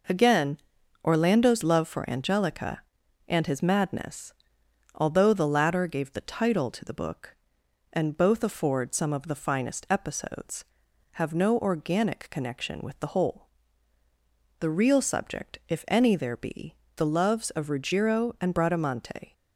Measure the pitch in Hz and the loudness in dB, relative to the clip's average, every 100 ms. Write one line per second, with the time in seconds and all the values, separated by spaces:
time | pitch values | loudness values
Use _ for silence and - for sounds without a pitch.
0 | - 185 240 202 143 147 _ _ _ _ | -2 4 6 6 2 -4 _ _ _ _
1 | 156 160 170 220 247 233 160 165 160 - | 2 4 6 6 6 4 4 2 2 -6
2 | - 123 135 202 175 - - - _ _ | -6 -6 -2 0 -2 -4 -10 -10 _ _
3 | _ _ _ 170 156 139 175 202 190 - | _ _ _ -2 0 -2 0 2 0 -4
4 | - - - _ _ _ _ _ _ - | -10 -14 -18 _ _ _ _ _ _ -2
5 | 156 170 208 202 147 147 156 180 175 139 | 2 4 4 4 2 2 2 0 -2 -4
6 | 135 - - - 226 202 123 - - - | -6 -8 -12 -2 0 2 -2 -6 -12 -8
7 | 82 - - _ _ _ _ _ _ 165 | -8 -8 -16 _ _ _ _ _ _ -2
8 | 156 147 180 226 214 - 151 135 123 - | -2 2 2 4 -2 -2 0 0 -2 -2
9 | 156 143 160 143 - 135 123 - - 196 | -2 -2 -4 -6 -2 -2 -4 -8 -2 -2
10 | - - - - - - - _ _ _ | -2 -8 -10 -12 -12 -14 -16 _ _ _
11 | _ - 160 165 202 233 202 165 160 185 | _ -6 -4 0 2 2 0 -2 -2 0
12 | 220 - - - 123 117 - - - - | 0 -4 -8 -6 -6 -8 -10 -8 -10 -8
13 | - 185 160 - _ _ _ _ _ _ | -4 0 -2 -4 _ _ _ _ _ _
14 | _ _ _ _ _ _ 165 160 240 277 | _ _ _ _ _ _ -2 2 4 4
15 | - - - - - - _ 160 - 214 | 2 -4 -6 -12 -12 -18 _ -6 0 4
16 | 247 180 123 120 113 - - _ _ - | 4 4 -2 -6 -8 -10 -14 _ _ -2
17 | 156 160 190 226 - 160 151 143 135 185 | 0 2 2 0 -4 -6 -4 -4 -2 0
18 | 220 220 233 - 180 170 165 170 151 120 | 2 0 -2 -2 -2 0 0 0 -2 -4
19 | - - - _ _ | -8 -14 -14 _ _